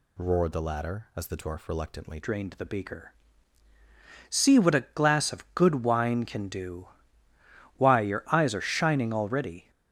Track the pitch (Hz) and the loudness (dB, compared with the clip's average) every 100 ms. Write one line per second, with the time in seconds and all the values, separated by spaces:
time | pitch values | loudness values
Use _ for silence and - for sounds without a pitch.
0 | _ - 90 87 85 82 80 76 80 101 | _ -8 0 2 0 -2 -4 -6 -6 -8
1 | - - - 80 - 78 - 80 78 - | -10 -12 -8 -8 -8 -10 -6 -6 -6 -10
2 | - 80 - 104 98 - 87 101 92 87 | -12 -10 -6 -6 -6 -10 -8 -8 -8 -14
3 | - _ _ _ _ _ _ _ _ _ | -16 _ _ _ _ _ _ _ _ _
4 | - - - - - 269 170 147 - - | -20 -20 -8 0 6 6 6 2 -2 0
5 | 151 151 - - - - 180 143 120 117 | 2 2 -2 -8 -12 2 4 4 0 0
6 | 117 120 117 107 98 95 90 87 92 _ | 0 -2 -4 -6 -8 -8 -8 -12 -16 _
7 | _ _ _ _ _ - - _ 131 123 | _ _ _ _ _ -20 -20 _ 6 6
8 | 104 101 - 160 147 104 - - 160 143 | 4 -4 0 2 2 0 -4 0 0 2
9 | 113 110 104 131 113 85 _ _ _ | 0 -2 -2 -2 -4 -12 _ _ _